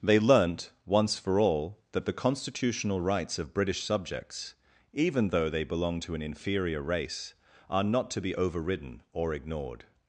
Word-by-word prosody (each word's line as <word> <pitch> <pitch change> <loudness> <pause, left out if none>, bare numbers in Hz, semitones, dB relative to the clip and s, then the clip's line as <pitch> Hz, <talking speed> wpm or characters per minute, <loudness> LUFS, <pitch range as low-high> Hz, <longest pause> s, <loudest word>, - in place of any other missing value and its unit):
They 105 0 +8
learnt, 110 -7 +5
once 105 +2 +3
for 95 +1 +1
all, 85 -1 +2
that - - -2
the - - -1
constitutional 125 -6 0
rights 95 +3 0
of - - -6
British 95 -2 0
subjects, 105 -6 -4 0.4
even 140 - +2
though 80 -2 +2
they 80 0 -1
belong 85 +1 -2
to 85 0 -6
an 80 - -5
inferior 80 +1 -2
race, 70 - -3 0.4
are 95 +1 +2
not 120 +5 +1
to - - -2
be 95 -1 -2
overridden 85 -6 -3
or 85 -1 -2
ignored. 75 -3 -7
95 Hz, 160 wpm, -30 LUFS, 80-105 Hz, 0.4 s, They